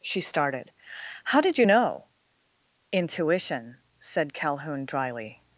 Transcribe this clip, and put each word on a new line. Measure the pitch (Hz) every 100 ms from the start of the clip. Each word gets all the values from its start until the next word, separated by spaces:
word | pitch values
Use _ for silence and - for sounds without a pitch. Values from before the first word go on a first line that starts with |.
She | - 196
started. | - 160 143 131 - _ - - - -
"How | - 277
did | 381 311
you |
know?" | 214 214 202 67 - _ _ _ _ _ _ _ _
"Intuition," | 190 170 - 160 180 - 139 117 123 _ _
said | - 185 147
Calhoun | - 156 143 151 139
dryly. | 135 139 131 117 107 - _